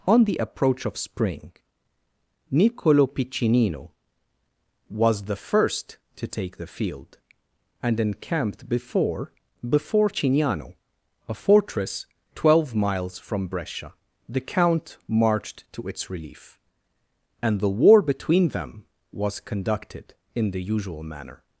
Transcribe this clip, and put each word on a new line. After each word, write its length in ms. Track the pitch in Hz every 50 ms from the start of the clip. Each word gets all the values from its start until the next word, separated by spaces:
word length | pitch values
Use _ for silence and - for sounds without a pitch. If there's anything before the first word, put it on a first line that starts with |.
| _
On 160 | - 208 247 226
the 140 | 202 -
approach 480 | - 110 - _ - 139 135 127 - -
of 120 | 110 -
spring, 540 | - - - _ - 117 95 80 - - 85 _ _ _ _ _ _ _ _ _ _ _ _ _ _ _ _ _ _ _ _
Niccolo 560 | 127 147 196 233 - - - 160 147 143 139
Piccinino 880 | 131 - - 127 - - - 123 110 117 123 117 98 78 67 73 - _ _ _ _ _ _ _ _ _ _ _ _ _ _ _ _ _ _ _ _
was 360 | 107 107 113 113 113 104 98
the 100 | 104 101
first 640 | - - - - 214 180 107 - - - - - _ _ _ _
to 100 | - 123
take 320 | - - 113 98 90 -
the 80 | - 87
field, 540 | - - - 113 92 76 69 67 _ - _ _ _ _ _ _ _ _ _ _ _ _ _ -
and 160 | 120 113 110
encamped 680 | 110 107 101 _ - - 170 160 127 107 92 - -
before 640 | - 127 120 - - - 196 156 - 80 87 123 - _ _ _ _ _ _ -
before 420 | 120 135 147 - - - 214 214 202
Cignano, 640 | - - - 131 131 147 151 135 98 78 64 - - _ _ _ _ _ _ _ _ _ _ -
a 60 | 113
fortress 720 | - - - 208 208 202 - - 104 95 92 - - - _ _ _ _ _ _
twelve 400 | - - 156 156 165 156 135 110
miles 460 | 107 101 101 98 95 92 92 - -
from 260 | - - 110 98 95
Brescia; 480 | 90 92 87 80 - - - - 76 - _ _ _ _ _ _
the 140 | - 120 131
count 560 | - - - 185 175 175 170 165 - - - _ _
marched 640 | - 110 113 113 110 107 107 - - - - _ _ -
to 140 | - 87
its 220 | 92 - - - -
relief, 480 | 95 85 78 73 - - - - _ _ _ _ _ _ _ _ _ _ _ _ _ _ _ _ _ _
and 200 | - 113 107 98
the 100 | 101 101
war 320 | 98 104 139 196 220 214
between 480 | 165 143 135 - - - 165 185 185 147
them 360 | - 92 73 64 - 104 - _ _ _ _ _
was 280 | - 92 104 101 - -
conducted 760 | _ - 110 101 92 110 107 104 - _ - - - - _ _ _ _ _
in 160 | 123 110 101
the 140 | 90 92 92
usual 400 | 95 110 107 98 98 82 76 80
manner. 400 | 80 78 71 69 64 64 _ _ _ _ _